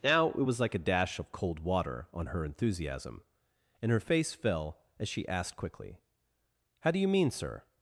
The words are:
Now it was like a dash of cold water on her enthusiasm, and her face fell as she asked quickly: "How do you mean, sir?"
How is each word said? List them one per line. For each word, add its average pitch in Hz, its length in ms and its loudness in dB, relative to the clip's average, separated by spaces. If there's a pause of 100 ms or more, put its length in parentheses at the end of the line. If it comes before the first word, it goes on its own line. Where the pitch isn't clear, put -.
Now 160 260 4
it 135 180 0
was 123 160 0
like 113 140 0
a 82 100 -2
dash 92 340 2
of - 140 -10
cold 85 260 -2
water 78 540 -2
on 82 140 -4
her 82 180 -4
enthusiasm, 73 800 -4 (580)
and 113 100 0
her 113 80 4
face 160 340 0
fell 78 500 -2 (160)
as 107 100 -4
she - 180 -6
asked 90 280 -4
quickly: - 460 -10 (800)
"How 165 100 2
do 180 80 0
you 190 80 4
mean, 190 240 6
sir?" 60 320 -8 (180)